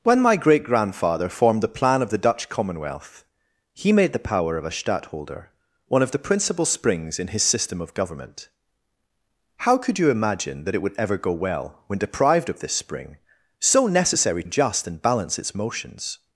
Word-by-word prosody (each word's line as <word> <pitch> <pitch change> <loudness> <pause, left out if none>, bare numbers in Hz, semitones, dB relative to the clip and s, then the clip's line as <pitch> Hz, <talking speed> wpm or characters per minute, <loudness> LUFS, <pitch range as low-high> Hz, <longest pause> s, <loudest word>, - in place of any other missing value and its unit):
When 240 +1 +6
my 235 -3 +6
great 155 -5 +4
grandfather 95 -7 0
formed 115 +2 +3
the - - -3
plan 130 -1 +3
of 125 - -2
the 105 - -1
Dutch 115 +2 0
Commonwealth, 80 -10 -7 0.5
he 205 +3 +1
made 195 -5 +4
the - - -5
power 85 -6 -1
of 80 - -8
a - - -6
Stadtholder 75 -2 -6 0.4
one 130 +1 +3
of 130 - +2
the 145 - -2
principal 200 -4 0
springs 80 - 0
in 90 - -5
his 105 +1 0
system 95 -6 +2
of 85 - -11
government. - - -8 1.1
How 245 +1 +4
could 255 -5 -3
you 165 -4 +4
imagine 105 - -2
that - - -4
it - - -1
would 100 0 -4
ever 105 -3 -2
go 90 - -3
well 85 - -5
when 100 - -4
deprived 140 +11 +2
of - - -6
this - - -4
spring, - - -6 0.4
so 265 -2 +5
necessary 180 - +2
adjust 85 0 0
and 85 -2 -11
balance 120 -6 0
its - - -6
motions? - - -7
115 Hz, 185 wpm, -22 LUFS, -, 1.1 s, When